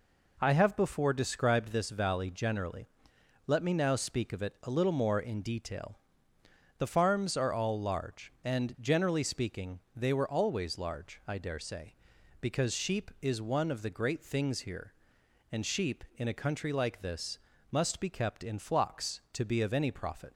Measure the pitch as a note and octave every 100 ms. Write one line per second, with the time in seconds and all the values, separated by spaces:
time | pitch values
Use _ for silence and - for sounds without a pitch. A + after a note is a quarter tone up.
0 | _ _ _ - C3+ C#3+ G3+ - F#3+ -
1 | C#3+ C3 B2 - A#2+ A#2 A2 A2+ G2+ G#2
2 | G2 F#2 F#2+ F2+ A2+ G#2+ F2 - A#2 _
3 | - _ _ _ - D#3 F3 F3 C#3 C3
4 | - B2+ A2+ F#2 G2+ - - C3+ F#3 D#3
5 | A2 G#2 A#2+ G#2+ G2+ A#2 - G2 - G#2
6 | _ _ _ _ _ _ _ _ C3+ E3+
7 | F3+ G3+ G3 C#3 B2+ A2+ A2+ G#2+ G2+ F#2
8 | E2+ - - _ B2 B2+ B2 - A#2 D#3+
9 | F#3 D#3+ C3+ - A#2 - F#2 F#2 _ A#2
10 | B2+ C#3 C#3 C#3+ G#3+ A#2+ F2 - E2+ E2
11 | - - - G2+ F2+ D#2 - F2 D#2 _
12 | - _ - - B2 - B2 - - B2
13 | - - C#3 A2+ A2 C#3 D#3+ A#2+ G#2+ -
14 | A#2 D#3+ - C#3 C#3+ A#2+ - F2+ - _
15 | _ _ _ _ _ A2 G#2 - F3 A2
16 | - - A#2 A2 C#3+ D3+ D#3 C#3 B2 -
17 | F2+ E2+ - - _ _ _ C3+ E3+ -
18 | F#3+ - A2 - A2+ G#2 - D#3+ A2 -
19 | - - _ - A2 A#2 G#2+ B2+ C#3+ -
20 | D#2+ - -